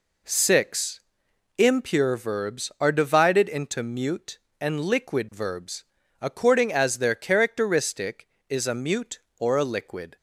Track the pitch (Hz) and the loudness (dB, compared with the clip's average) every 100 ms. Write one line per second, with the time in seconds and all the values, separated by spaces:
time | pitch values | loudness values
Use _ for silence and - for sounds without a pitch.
0 | _ _ - - - 170 - - - - | _ _ -6 -2 4 4 2 -8 -8 -10
1 | _ _ _ _ _ - 233 262 - 151 | _ _ _ _ _ 2 4 4 0 2
2 | 131 123 113 104 101 120 - _ 147 151 | 2 0 -4 -4 -4 -6 -14 _ 0 2
3 | 143 156 170 190 202 143 143 - 117 120 | 2 4 6 4 2 -2 -6 -6 -6 -4
4 | 131 175 - - _ _ 151 151 165 254 | -4 -6 -10 -18 _ _ -6 -4 -2 -2
5 | - 139 110 104 104 90 87 - _ _ | 0 -4 -4 -6 -6 -6 -10 -16 _ _
6 | _ _ 135 - 240 247 233 143 135 120 | _ _ -10 0 2 4 2 2 0 2
7 | 123 113 - 190 226 - 220 165 - - | 0 -2 0 2 2 0 0 2 0 -6
8 | 98 - _ _ _ 135 123 120 135 214 | -8 -8 _ _ _ -4 -4 -4 -2 -4
9 | 240 - _ _ 117 135 139 107 - 92 | -4 -16 _ _ 0 0 0 -4 -6 -12
10 | 85 - | -12 -16